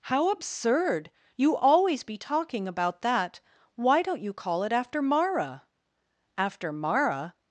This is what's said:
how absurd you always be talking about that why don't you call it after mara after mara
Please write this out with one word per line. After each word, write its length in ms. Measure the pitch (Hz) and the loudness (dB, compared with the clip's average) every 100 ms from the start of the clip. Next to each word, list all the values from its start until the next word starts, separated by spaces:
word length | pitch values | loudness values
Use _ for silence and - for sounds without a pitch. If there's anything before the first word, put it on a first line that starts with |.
how 260 | - 262 349 | 0 0 2
absurd 800 | 403 - - 226 277 370 170 156 _ _ | 0 -6 -4 0 2 2 -2 -4 _ _
you 220 | - 277 285 | 0 2 4
always 460 | 269 320 381 269 | 6 6 4 0
be 140 | - 214 | -6 -12
talking 520 | - 302 - 226 190 | -4 -4 -2 -6 -4
about 320 | 180 175 175 | -2 -4 -2
that 400 | 233 240 180 - _ _ _ | 0 0 -2 -8 _ _ _
why 280 | - 247 294 | -2 2 4
don't 180 | 359 294 | 2 -4
you 120 | 202 | -6
call 320 | 202 190 170 | -6 -4 -2
it 100 | 208 | 0
after 280 | 233 247 302 | -2 -2 -2
mara 640 | 277 294 370 349 139 131 _ _ _ _ _ _ _ - | 0 2 2 0 -4 -8 _ _ _ _ _ _ _ -4
after 340 | 196 - 170 | -4 -4 -8
mara 600 | 151 151 220 277 139 165 _ _ | -4 -2 0 0 -2 -8 _ _